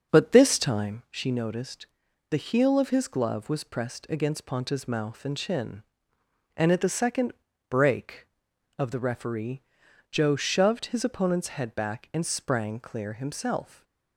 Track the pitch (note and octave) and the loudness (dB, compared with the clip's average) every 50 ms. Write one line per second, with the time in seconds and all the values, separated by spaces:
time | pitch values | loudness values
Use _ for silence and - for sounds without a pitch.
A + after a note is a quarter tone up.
0 | _ _ - D#3 D3+ - - A#3+ C#4 C4 - - - C#3+ A2 G#2 G#2 G#2 G#2 A#2 | _ _ 6 6 6 10 8 10 10 10 4 -2 0 0 0 0 -2 -4 -6 -10
1 | - _ - - - C3+ B2 A#2+ A#2 A2 G#2 A#2 C3 - - _ - _ _ _ | -14 _ -14 -6 -4 -2 -2 -2 -4 -4 -6 -8 -8 -10 -14 _ -20 _ _ _
2 | _ _ _ _ _ _ D3+ D3 - - - A#3 B3+ C4+ C4+ C#4 C4+ - B3+ C4 | _ _ _ _ _ _ -4 -4 -2 0 2 2 4 4 4 2 2 2 0 -2
3 | B3+ - - C3 A#2+ A2+ A2+ G#2+ - - D3+ D3 - _ - B2 A#2 B2 - - | -2 -2 -2 -2 -2 0 -2 -6 -4 -4 -6 -6 -6 _ -6 -6 -6 -6 -8 -14
4 | - - D#3+ C#3+ D3+ D3 D#3 - _ - C3+ B2+ B2+ - D3 C3 - - A#2+ A2+ | -8 -6 -4 -2 0 -2 -2 -4 _ -6 -6 -4 -2 -4 -4 -6 -4 -4 -4 -4
5 | G#2+ G#2+ A2 - - C3+ C#3+ - - - F#3 C#3+ A2 G#2 G2 G#2 _ _ _ _ | -4 -6 -10 -8 -8 -6 -6 -6 -4 -4 -4 -4 -4 -6 -10 -14 _ _ _ _
6 | _ _ _ _ _ _ _ _ _ _ _ - D#3+ E3 F3+ F3 - F#3 - - | _ _ _ _ _ _ _ _ _ _ _ 0 2 2 4 2 2 -2 0 0
7 | - - - - B3 A#3+ - _ _ _ _ _ _ _ - B2+ C#3+ C#3+ A#2 G#2+ | -2 -2 0 -2 -2 -2 -4 _ _ _ _ _ _ _ 2 4 4 4 4 0
8 | - - - - _ _ _ _ _ _ _ _ _ _ _ - C#3+ A#2+ C3+ B2 | -6 -14 -20 -20 _ _ _ _ _ _ _ _ _ _ _ -4 -4 -4 -2 -4
9 | A#2 B2 A#2 - - A#2+ A#2 A2 A2 A#2+ C3 C3+ _ _ _ _ _ _ _ _ | -2 -4 -4 -4 -6 -6 -6 -4 -6 -6 -8 -10 _ _ _ _ _ _ _ _
10 | _ _ - - D3+ D3 D3 C3+ - - - - F#3 G#3 A#3 - - - - A3+ | _ _ 0 2 2 2 2 0 -2 -2 2 4 4 4 4 0 -6 -6 -4 -2
11 | - A#3+ - - G3 F3+ F3 F3+ F3 - - - B2+ A2+ _ - G#2+ G#2+ G#2+ B2 | -2 -4 -2 0 0 2 2 0 -2 -6 -6 -6 -6 -4 _ -4 -4 -4 -6 -8
12 | - _ - D#3+ E3+ - - - _ - C3+ A#2 G#2+ G#2 G#2+ A#2 - - - A#2 | -12 _ -4 -4 -2 -2 -4 -6 _ -2 0 0 0 -4 -6 -8 -10 -10 -8 -6
13 | G#2 G#2 G#2+ G#2+ B2+ C#3+ D3+ - - B3 G#3+ - - - - - _ _ _ _ | -6 -6 -8 -8 -8 -8 -8 -6 -6 -4 -4 -4 -6 -10 -20 -20 _ _ _ _
14 | _ _ _ | _ _ _